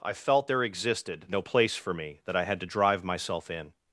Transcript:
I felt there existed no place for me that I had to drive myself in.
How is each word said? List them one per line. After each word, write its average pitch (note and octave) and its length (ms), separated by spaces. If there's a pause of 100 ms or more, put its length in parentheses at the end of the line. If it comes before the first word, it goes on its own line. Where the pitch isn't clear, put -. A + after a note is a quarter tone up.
I G2+ 100
felt C#3 360
there C3 160
existed G2 640
no F#2+ 140
place A2+ 360
for - 200
me D2+ 320
that F#2 100
I F2+ 80
had F#2+ 160
to F2+ 60
drive G2 400
myself F2 460
in. E2 240 (180)